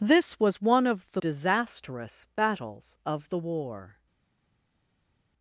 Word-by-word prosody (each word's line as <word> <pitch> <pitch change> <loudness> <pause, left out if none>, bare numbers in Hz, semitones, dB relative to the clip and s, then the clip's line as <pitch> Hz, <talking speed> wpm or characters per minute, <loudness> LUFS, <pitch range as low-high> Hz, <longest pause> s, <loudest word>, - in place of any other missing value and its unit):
This 315 +11 +5
was 205 -4 +3
one 245 +4 +5
of 215 -6 -2
the 190 - -2
disastrous 160 - -2
battles 205 - -2
of 150 0 -5
the 180 - -2
war. 125 - -7
180 Hz, 110 wpm, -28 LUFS, 140-215 Hz, -, This